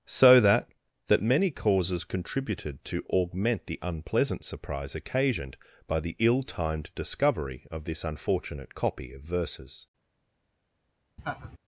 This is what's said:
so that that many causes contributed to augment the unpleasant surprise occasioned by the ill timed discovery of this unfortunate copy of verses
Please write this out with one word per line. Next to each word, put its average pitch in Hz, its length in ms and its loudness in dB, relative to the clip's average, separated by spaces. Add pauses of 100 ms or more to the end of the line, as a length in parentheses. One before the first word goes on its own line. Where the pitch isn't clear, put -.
so 127 340 8
that 107 300 4 (380)
that - 140 4
many 147 300 2
causes 92 520 2
contributed 90 840 -4
to - 240 -4
augment 92 560 0
the - 160 -6
unpleasant 90 600 -2
surprise 71 500 -6
occasioned 95 640 -4 (280)
by 80 140 0
the 82 200 -4
ill 123 240 4
timed 78 520 -4
discovery 78 760 -2
of 78 140 -8
this 80 180 -4
unfortunate 80 680 -4
copy 67 400 -4
of 69 80 -14
verses 78 680 -6 (1900)